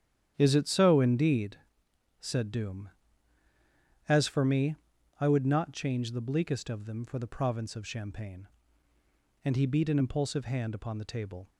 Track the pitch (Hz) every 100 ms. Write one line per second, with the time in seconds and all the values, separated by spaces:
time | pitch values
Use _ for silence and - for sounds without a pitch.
0 | _ _ _ - 143 143 135 - 190 151
1 | 123 123 160 127 101 - _ _ _ _
2 | _ _ - 131 107 117 104 95 101 _
3 | _ _ _ _ _ _ _ _ _ _
4 | - 151 139 - 135 135 139 151 _ _
5 | _ _ 147 147 131 147 170 - 143 123
6 | 117 120 117 147 175 135 - 107 104 110
7 | 120 131 117 - 131 113 110 113 104 117
8 | 104 104 104 92 98 _ _ _ _ _
9 | _ _ _ _ 143 131 135 147 156 147
10 | 127 147 139 151 117 131 113 107 117 110
11 | 107 120 101 92 95